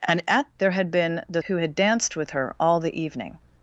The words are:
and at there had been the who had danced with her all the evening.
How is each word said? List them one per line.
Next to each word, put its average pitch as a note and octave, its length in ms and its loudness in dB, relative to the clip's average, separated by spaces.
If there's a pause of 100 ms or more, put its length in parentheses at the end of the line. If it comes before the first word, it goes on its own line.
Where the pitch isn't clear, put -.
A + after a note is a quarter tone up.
and E3+ 200 2
at A#3 300 2
there G3 120 4
had F#3 220 0
been E3+ 360 0
the E3 200 -2
who F#3+ 80 0
had E3 200 -2
danced A3 400 2
with D#3 160 -4
her C3+ 280 -2
all E3 200 4
the D#3+ 200 -4
evening. B2+ 380 -6 (240)